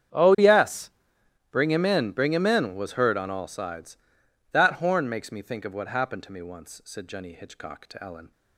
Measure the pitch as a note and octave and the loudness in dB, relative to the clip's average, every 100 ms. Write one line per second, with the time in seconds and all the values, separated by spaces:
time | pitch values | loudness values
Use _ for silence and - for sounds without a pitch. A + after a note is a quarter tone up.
0 | _ C#3+ F3 G3+ G3+ G#3+ A#2 - - _ | _ 4 6 8 8 8 4 -2 -14 _
1 | _ _ _ _ _ B2+ D#3 D#3+ F#3+ F#3 | _ _ _ _ _ 0 2 2 2 2
2 | A2 F#2 C#3+ E3 G3 A3+ A#2 F#2 G2 - | 0 -2 0 0 2 0 -2 -6 -8 0
3 | B2 G2+ F#2+ F#2+ F2 - F#2 E2 - - | 0 0 -4 -6 -8 -8 -8 -10 -16 -20
4 | _ _ _ _ _ D3+ F3+ C3+ F3 F#3 | _ _ _ _ _ 2 2 2 -2 0
5 | C3 A2+ - G#2+ - A2+ G2+ G2 F#2+ B2+ | -2 -6 -8 -14 -10 -10 -8 -8 -6 -4
6 | C3 G2+ - F#2+ F2 F2+ - - - - | -4 -6 -12 -14 -12 -14 -18 -20 -16 -14
7 | F2+ G2 F2+ E2 F2+ - D#2+ C#2+ - - | -12 -12 -12 -16 -20 -14 -14 -14 -18 -16
8 | G2 E2 E2+ _ _ | -14 -14 -18 _ _